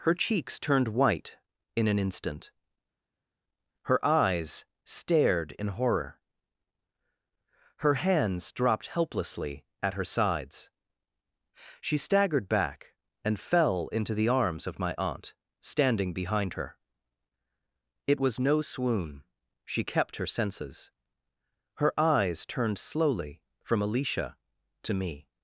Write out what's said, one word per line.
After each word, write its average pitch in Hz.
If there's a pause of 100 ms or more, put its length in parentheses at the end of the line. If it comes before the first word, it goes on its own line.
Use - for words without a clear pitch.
Her 170
cheeks -
turned 135
white 110 (380)
in 113
an 104
instant; 90 (1300)
her 127
eyes 98 (200)
stared 107
in 104
horror; 98 (1700)
her 143
hands 131
dropped 123
helplessly 82 (160)
at 98
her 95
sides. 87 (1080)
She 151
staggered 165
back, 90 (280)
and 107
fell 107
into 107
the 110
arms 104
of 85
my 90
aunt, - (260)
standing 101
behind 95
her. 69 (1300)
It 139
was 131
no 147
swoon, 98 (400)
she -
kept -
her 87
senses. - (880)
Her 147
eyes 123
turned 110
slowly 104 (180)
from 104
Alicia 104 (460)
to 110
me. 87 (160)